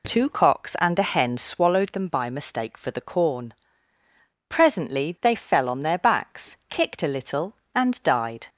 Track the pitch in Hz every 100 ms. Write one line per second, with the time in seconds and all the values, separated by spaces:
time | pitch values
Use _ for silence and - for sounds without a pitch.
0 | - 226 269 - 160 - - - 175 175
1 | 185 170 123 123 - - 175 185 196 196
2 | 185 139 120 135 - - 113 - 135 123
3 | - 180 165 123 120 - _ _ _ _
4 | _ _ _ _ _ - 320 196 139 135
5 | 147 175 233 226 - 160 127 127 151 180
6 | 240 143 - - - - _ - 330 -
7 | 156 135 - 147 185 _ _ 247 254 247
8 | - 123 113 117 -